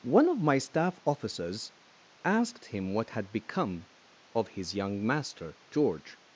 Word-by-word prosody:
One 250 - +7
of 355 - +2
my 145 -3 +6
staff 160 +7 +1
officers 110 - -2 0.5
asked 225 +6 +2
him 95 -3 -4
what 110 +1 0
had 105 -4 -5
become 95 -5 -2 0.5
of 115 -4 +1
his 95 -3 -5
young 100 +1 -2
master, 145 +4 -1
George. - - +1
115 Hz, 140 wpm, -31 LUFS, 100-155 Hz, 0.5 s, One